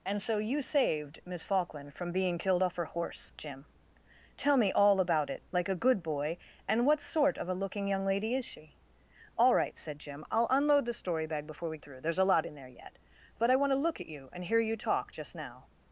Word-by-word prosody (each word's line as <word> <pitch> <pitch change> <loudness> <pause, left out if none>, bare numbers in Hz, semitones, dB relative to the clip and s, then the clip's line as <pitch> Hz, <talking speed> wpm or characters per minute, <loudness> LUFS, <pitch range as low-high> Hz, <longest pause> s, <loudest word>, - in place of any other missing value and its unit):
And 205 +1 -2
so 215 +1 +1
you 255 +7 -1
saved 155 - +2
Miss 180 -2 -1
Falkland 155 -7 -2
from 175 +2 -5
being 180 -1 0
killed 185 0 +2
off 180 -1 -1
her 170 -2 -3
horse, 170 0 -2
Jim? 140 -1 -9 0.7
Tell 285 0 +3
me 210 -6 +4
all 200 -1 +5
about 165 -5 +2
it, - - -6
like 180 0 0
a 190 +4 -2
good 255 -7 +4
boy, 155 +1 -3 0.3
and 240 +4 +2
what 300 0 +5
sort 290 -2 +2
of - - -5
a 185 - 0
looking 195 +2 -3
young 195 -1 0
lady 200 +4 0
is 260 0 0
she?' 155 -9 -9 0.6
'All - - +6
right,' - - +1
said 150 -1 -5
Jim. 145 0 -9
'I'll 230 +1 +3
unload 285 +1 +4
the 240 - -2
story 165 -8 -2
bag 150 -2 -4
before 155 +2 -6
we 160 - -6
through; 130 -3 -14
there's 165 +2 0
a 190 0 +4
lot 165 -4 +4
in - - -8
there 135 -3 -12
yet; 125 - -16 0.4
but 235 +2 +2
I 255 - +6
want 280 +1 +2
to 270 - +3
look 325 +3 0
at - - -8
you 145 -4 -11
and 180 0 -7
hear 230 +6 +3
you 225 0 0
talk 225 - -1
just - - -5
now. - - -10
185 Hz, 235 wpm, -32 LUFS, 155-230 Hz, 0.7 s, All